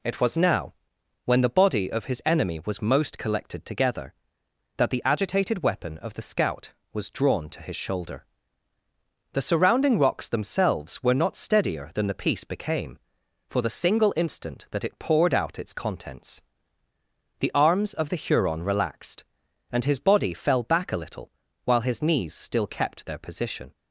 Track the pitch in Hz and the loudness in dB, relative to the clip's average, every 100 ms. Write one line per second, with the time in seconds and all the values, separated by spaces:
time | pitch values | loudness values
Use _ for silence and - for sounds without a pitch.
0 | 120 - 123 160 175 113 65 _ _ _ | -6 0 2 4 4 2 -2 _ _ _
1 | _ _ - 123 123 - 190 113 90 85 | _ _ 2 4 4 4 4 4 0 -4
2 | - 127 156 165 98 80 104 104 107 135 | -4 -2 0 2 2 -2 -4 -4 0 2
3 | 151 - 110 107 - - - 107 131 120 | 0 -4 -2 -2 -4 -12 -8 -2 0 -2
4 | 67 _ _ _ _ _ _ - 120 123 | -10 _ _ _ _ _ _ -2 0 2
5 | 127 151 196 196 190 202 139 113 82 78 | 0 0 0 0 0 0 0 -2 -8 -8
6 | 110 - - - 139 - - _ _ 107 | -10 -8 -6 -2 -2 -2 -12 _ _ -6
7 | - - 139 101 76 - 85 85 - 95 | -6 0 2 2 -2 -10 -10 -8 -4 -4
8 | 85 65 _ _ _ _ _ _ _ _ | -4 -12 _ _ _ _ _ _ _ _
9 | _ _ _ - - 165 180 247 277 208 | _ _ _ -4 0 4 4 4 4 4
10 | 135 - - 107 107 - 180 85 76 - | 2 0 -4 -2 0 2 2 0 -4 -2
11 | 123 131 175 - - 214 135 76 71 - | 2 2 0 0 2 2 2 -4 -6 -2
12 | 101 95 - 107 - 92 - 160 76 60 | -2 -2 -2 -2 -6 -8 -4 -4 -4 -12
13 | _ _ _ _ _ 131 110 - 175 220 | _ _ _ _ _ -2 0 2 2 4
14 | 214 - 170 - 90 69 - 104 - _ | 2 2 -2 -4 -8 -10 -8 -4 -4 _
15 | - 156 175 107 80 - - - 110 92 | 0 2 4 2 -2 -6 -10 -6 -6 -6
16 | - 65 - - _ _ _ _ _ _ | -10 -12 -14 -16 _ _ _ _ _ _
17 | _ _ _ _ 139 143 151 190 208 - | _ _ _ _ 0 4 4 4 0 -2
18 | 151 170 - 139 92 80 87 101 85 - | -4 -4 2 2 2 0 0 0 -2 -4
19 | - - _ _ _ _ _ 123 127 139 | -10 -10 _ _ _ _ _ -2 0 2
20 | - 202 107 85 - 131 117 170 - 95 | 4 4 2 -2 0 0 2 -2 0 -6
21 | 78 - 55 _ _ _ - 120 117 120 | -6 -12 -16 _ _ _ 0 2 2 0
22 | 156 151 - - - 117 104 - 139 - | 2 0 0 -6 -2 -2 -2 -2 -4 -4
23 | - 78 - 87 120 - 69 _ _ | -10 -10 -8 -4 -4 -6 -12 _ _